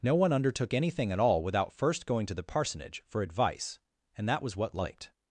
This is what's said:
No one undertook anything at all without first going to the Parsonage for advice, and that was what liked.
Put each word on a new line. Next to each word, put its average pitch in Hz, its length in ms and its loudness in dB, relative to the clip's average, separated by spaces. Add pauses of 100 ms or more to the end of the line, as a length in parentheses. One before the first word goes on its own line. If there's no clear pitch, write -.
No 127 120 4
one 175 180 4
undertook 135 400 2
anything 131 380 0
at 92 80 0
all 101 240 4
without 95 280 0
first - 340 -2
going 113 200 0
to 95 80 -6
the 87 100 -6
Parsonage - 600 -6
for - 160 -4
advice, 92 580 -2 (380)
and 104 100 -2
that 147 140 0
was 113 160 -6
what 101 160 -2
liked. - 380 -6 (180)